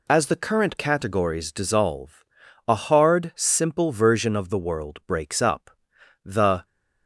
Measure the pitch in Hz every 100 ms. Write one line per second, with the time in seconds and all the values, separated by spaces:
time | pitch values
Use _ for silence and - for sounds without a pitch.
0 | - 151 147 165 - 220 196 - 147 147
1 | 117 92 85 80 80 - 92 107 98 69
2 | 67 _ _ _ - _ - 107 - 151
3 | 156 175 170 - - - 165 170 165 104
4 | 113 113 113 104 90 101 87 80 76 -
5 | - 85 76 - 113 - _ _ _ _
6 | - _ - 101 101 90 _ _ _ _